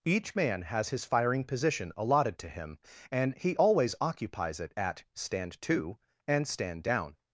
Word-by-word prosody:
Each 200 +6 +1
man 125 - +1
has 110 +3 -2
his 130 - -3
firing 125 +2 +2
position 130 - 0
allotted 140 +7 +3
to 85 - -11
him, 75 -2 -11 0.3
and 130 0 +1
he 180 -2 -1
always 200 - +5
occupies 150 -8 -3
it - - -9
at - - -3
'stand 90 -2 -5
to' - - -1 0.3
and 145 -1 +2
'stand 85 -8 -4
down. 75 - 0
130 Hz, 165 wpm, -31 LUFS, 95-150 Hz, 0.3 s, always